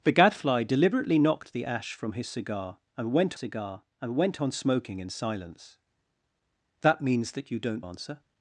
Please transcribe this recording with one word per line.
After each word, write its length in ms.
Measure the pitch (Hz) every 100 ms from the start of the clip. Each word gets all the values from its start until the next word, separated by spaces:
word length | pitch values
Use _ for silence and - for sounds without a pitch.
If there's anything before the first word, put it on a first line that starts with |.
The 80 | 165
Gadfly 520 | 147 196 - 147 120
deliberately 560 | 117 131 180 254 - 160
knocked 320 | 151 156 -
the 140 | 123
ash 280 | 123 117 -
from 200 | - 113
his 160 | 110 120
cigar 500 | 123 107 101 92 92 _ -
and 160 | 117
went 280 | 143 185
cigar 480 | - 117 110 101 95 _ _
and 160 | 123
went 280 | 123 190 175
on 100 | 139
smoking 480 | - 135 127 - 95
in 100 | 90
silence. 680 | - 113 104 85 - - _ _ _ _ _ _ _ _ _ _ _
"That 200 | 156 -
means 300 | 139 120 113
that 200 | - -
you 80 | 117
don't 240 | 120 110
answer?" 400 | 90 90 - 147 _ _